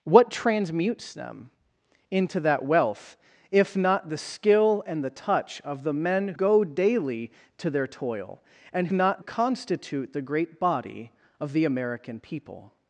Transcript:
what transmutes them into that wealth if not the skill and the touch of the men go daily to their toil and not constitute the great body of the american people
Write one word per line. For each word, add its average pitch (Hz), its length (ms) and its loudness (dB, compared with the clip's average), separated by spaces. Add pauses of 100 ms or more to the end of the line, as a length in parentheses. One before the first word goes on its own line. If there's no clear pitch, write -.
what 240 280 6
transmutes 202 800 -2
them 120 380 -14 (580)
into 190 320 0
that 147 220 2
wealth 135 540 0 (340)
if 196 240 4
not 190 340 2
the 156 80 -4
skill 208 680 4
and 156 180 -4
the 135 60 -2
touch - 520 -2
of 143 220 -8
the 151 100 -2
men 185 420 -2
go 202 300 4
daily 147 680 0 (260)
to 170 140 -4
their 135 160 0
toil 113 560 -8 (300)
and 180 180 -2
not 185 340 0
constitute 175 920 -4
the 147 100 -6
great 156 380 -4
body 117 520 -2 (280)
of 147 120 -6
the 156 120 2
american 123 560 -4
people 101 560 -14 (140)